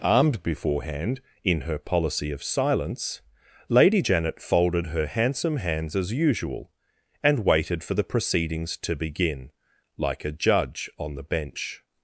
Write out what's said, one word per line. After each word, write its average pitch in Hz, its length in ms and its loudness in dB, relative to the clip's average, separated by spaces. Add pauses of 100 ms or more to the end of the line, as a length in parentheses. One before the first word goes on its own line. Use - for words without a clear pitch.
Armed 117 400 4
beforehand 76 800 -2 (220)
in 85 180 2
her 76 160 -2
policy 78 540 -2
of 69 120 -8
silence, 123 760 -2 (480)
Lady 175 320 6
Janet 85 420 0
folded 87 460 2
her 78 180 -2
handsome 135 520 -2
hands 80 380 -2
as 92 160 0
usual, 110 600 -2 (500)
and 143 240 2
waited 85 380 4
for - 100 -4
the 98 100 2
proceedings 80 760 -2
to - 180 -4
begin, 76 560 -4 (460)
like 71 260 -2
a 78 80 -4
judge 82 680 0
on 76 180 -6
the 69 80 -10
bench. - 600 -6 (200)